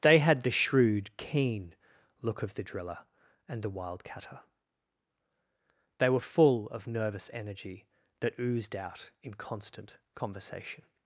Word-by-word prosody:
They 155 +1 +11
had 155 -3 +5
the 125 - +1
shrewd, 110 -6 +4
keen 115 - -2 0.5
look - - -3
of - - -6
the - - -5
driller 90 -1 -9 0.4
and 115 - -7
the 105 -1 -4
wildcatter. 90 -2 -11 1.6
They 130 - +6
were 130 0 +4
full 125 -4 +5
of 115 - -10
nervous 110 -4 -3
energy 100 -4 -10 0.3
that - - -3
oozed 120 -4 -2
out 95 - -10
in - - -13
constant - - -11 0.2
conversation. 100 -1 -6
110 Hz, 130 wpm, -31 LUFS, 100-125 Hz, 1.6 s, They